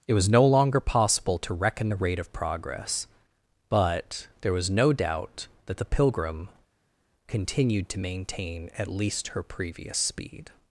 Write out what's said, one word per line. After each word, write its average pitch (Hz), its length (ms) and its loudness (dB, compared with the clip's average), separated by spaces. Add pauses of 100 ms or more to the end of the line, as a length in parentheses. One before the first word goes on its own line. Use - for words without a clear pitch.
It 127 60 2
was 98 160 4
no 120 160 8
longer 135 340 4
possible - 600 2
to - 140 -8
reckon 107 380 0
the 104 80 0
rate 90 240 0
of - 120 -10
progress, - 760 -6 (600)
but 90 600 0 (140)
there 98 100 0
was 90 180 -2
no 123 220 4
doubt 82 560 -4 (180)
that 95 120 -6
the 110 60 -2
"Pilgrim" 87 680 0 (760)
continued 104 640 0
to 95 100 -6
maintain 90 800 -8
at 107 120 -4
least 98 400 -4
her 95 140 -6
previous - 540 -8
speed. - 560 -6 (180)